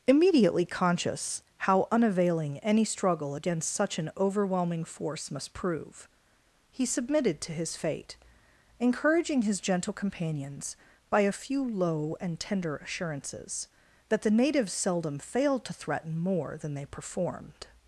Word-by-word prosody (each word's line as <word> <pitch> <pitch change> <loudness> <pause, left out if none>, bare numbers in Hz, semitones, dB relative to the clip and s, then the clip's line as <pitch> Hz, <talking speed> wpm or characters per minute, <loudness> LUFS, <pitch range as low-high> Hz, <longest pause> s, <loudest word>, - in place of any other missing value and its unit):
Immediately 260 - +7
conscious 175 0 0 0.2
how 190 -1 +4
unavailing 175 -10 +3
any 215 0 +4
struggle 175 -9 0
against 160 +1 -1
such 200 -2 0
an 155 -3 -3
overwhelming 190 -4 +1
force - - -6
must - - -8
prove, - - -5 0.6
he 260 - -1
submitted 285 - +1
to 170 - -5
his 165 0 -3
fate, - - -5 0.6
encouraging 295 +4 +3
his 215 -3 +1
gentle 185 +2 0
companions 160 -8 -5 0.3
by - - +5
a 200 -1 +3
few 270 +2 -3
low 165 -6 -1
and 170 -4 -5
tender 180 -9 -3
assurances, 170 -6 -6 0.4
that 220 -1 +2
the 220 - +2
natives 255 -1 +4
seldom 170 -7 -1
failed 265 - 0
to 175 - -7
threaten 160 0 -5
more 165 -4 -2
than 155 -2 -7
they 140 0 -7
performed. - - -7
185 Hz, 135 wpm, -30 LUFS, 165-220 Hz, 0.6 s, Immediately